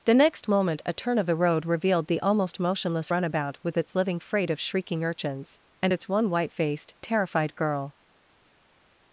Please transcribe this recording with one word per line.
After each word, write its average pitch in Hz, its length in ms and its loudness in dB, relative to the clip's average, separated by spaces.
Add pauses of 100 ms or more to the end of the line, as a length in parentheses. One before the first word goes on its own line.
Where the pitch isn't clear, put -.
The 233 100 6
next 294 320 4
moment 190 360 2
a 170 100 -2
turn 240 260 0
of 180 80 0
the 170 80 2
road 165 280 2
revealed 165 440 0
the 165 140 0
almost 196 380 0
motionless 175 540 0
runabout 160 540 -2
with 170 160 0
its - 160 -4
living 185 240 0
freight 185 320 -2
of 156 100 -2
shrieking 175 420 -2
urchins, 143 560 -6 (220)
and 185 100 2
its 180 200 -2
one 208 200 0
white 170 220 0
faced, 151 500 -4
terrified 175 540 -2
girl. 143 400 -4 (1160)